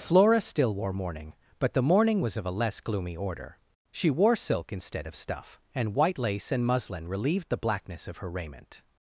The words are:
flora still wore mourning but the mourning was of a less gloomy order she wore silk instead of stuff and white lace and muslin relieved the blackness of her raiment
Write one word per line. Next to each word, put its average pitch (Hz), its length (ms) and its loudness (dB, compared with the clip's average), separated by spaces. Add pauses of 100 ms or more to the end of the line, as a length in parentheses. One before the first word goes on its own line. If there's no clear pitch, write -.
flora 208 400 6
still 117 320 2
wore 98 200 -2
mourning 82 420 -6 (240)
but - 160 0
the 135 60 6
mourning 202 420 4
was 117 160 -2
of 90 80 -6
a 92 120 -2
less 113 220 0
gloomy 90 380 -4
order 92 400 -6 (340)
she - 180 0
wore 196 260 4
silk - 360 -2
instead 90 340 -6
of 78 80 -10
stuff - 460 -8 (140)
and 110 220 -2
white 160 240 2
lace 104 320 -2
and 123 120 0
muslin 120 440 -2
relieved 127 420 -2
the 117 80 -2
blackness 98 500 -4
of 87 100 -10
her 92 120 -8
raiment 82 540 -10 (180)